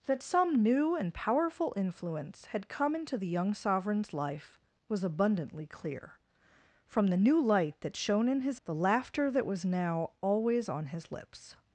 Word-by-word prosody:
That 270 -1 0
some 345 - +3
new 290 +9 +4
and 175 - -3
powerful 325 +8 0
influence 175 -3 -5
had 210 -1 -6
come 290 +2 0
into 310 -5 -4
the 190 - -4
young 175 +4 0
sovereign's 210 0 -1
life 145 0 -6 0.3
was 210 -4 -2
abundantly 170 -3 0
clear, - - -10 0.7
from 215 -4 +2
the 180 -1 +2
new 270 - +6
light 195 - +3
that - - -6
shone 215 +3 +2
in 270 +1 +2
his 265 -2 -3
the 165 - -4
laughter 240 - +2
that 265 -2 +1
was 195 -2 -4
now 175 -3 -1
always 225 +4 +2
on 150 +1 -4
his 165 +3 -10
lips. - - -13
205 Hz, 170 wpm, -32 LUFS, 175-260 Hz, 0.7 s, new